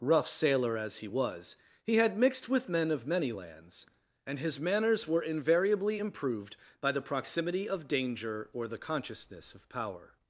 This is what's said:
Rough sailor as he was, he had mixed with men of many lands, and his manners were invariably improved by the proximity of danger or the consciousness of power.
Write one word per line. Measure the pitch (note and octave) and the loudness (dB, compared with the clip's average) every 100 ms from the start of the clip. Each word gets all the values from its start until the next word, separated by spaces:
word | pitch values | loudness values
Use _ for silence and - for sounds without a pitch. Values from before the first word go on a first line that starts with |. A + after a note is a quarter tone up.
Rough | B2 D#3 - | 6 4 4
sailor | - D3+ C3+ A#2+ A2+ | 2 4 4 2 -2
as | G#2+ - | -4 -6
he | G#2+ | -4
was, | A#2 A#2+ F2 - - _ _ | -2 -2 -2 -8 -8 _ _
he | - A3+ | 0 4
had | A3+ G3 | 4 4
mixed | B3+ - - | 4 4 2
with | B3+ - | 0 2
men | E3 D#3+ | 0 2
of | D3 A#2 | 0 0
many | F3+ C3+ | 0 0
lands, | G#2 E2+ D#2+ E2+ - - _ _ _ - | -2 -8 -14 -8 -8 -8 _ _ _ -8
and | C#3 | -4
his | D#3 C#3 | -2 -2
manners | E3 G#3 A3 A3 - | 0 2 2 2 2
were | E3 | 0
invariably | D#3+ D#3 C3+ E3+ G3 G3+ G#3 G#3+ | 0 0 4 4 6 2 0 0
improved | G#3 - C3+ A2 G2+ - - _ | -4 -2 -2 -2 -6 -16 -20 _
by | C#3 | 0
the | C3+ | 0
proximity | - C3+ - E3+ E3 F3+ G3+ | -2 -4 0 -2 0 -2 -2
of | F#3+ C#3 | -4 0
danger | C#3 B2+ A2+ A2 G#2+ G#2+ | 0 0 -2 -4 -6 -6
or | B2 A2+ | -6 -6
the | A2 | -6
consciousness | - D#3 - A2 - F2 - | -4 -4 -4 -8 -10 -10 -10
of | G2+ _ | -12 _
power. | B2+ A2 F2+ E2 _ | -6 -6 -8 -16 _